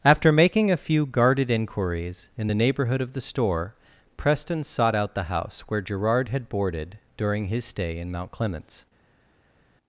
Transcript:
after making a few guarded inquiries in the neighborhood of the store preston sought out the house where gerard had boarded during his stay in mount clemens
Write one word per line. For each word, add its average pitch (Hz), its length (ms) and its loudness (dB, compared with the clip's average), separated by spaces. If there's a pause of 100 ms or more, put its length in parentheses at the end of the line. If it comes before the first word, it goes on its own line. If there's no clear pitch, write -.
after 151 280 6
making 180 400 4
a 175 60 2
few 151 280 0
guarded 127 460 2
inquiries 90 840 -4
in 107 140 -2
the 107 80 0
neighborhood 127 460 2
of 127 120 -6
the 131 80 -6
store 95 540 -2 (400)
preston 151 480 -2
sought 113 320 2
out 104 180 0
the 95 120 -4
house 85 420 -4
where 107 140 -2
gerard 107 480 0
had 123 200 -4
boarded 92 500 -4 (180)
during 104 300 0
his 117 180 -4
stay 85 340 -4
in 87 100 -6
mount 90 220 -6
clemens - 540 -6 (1040)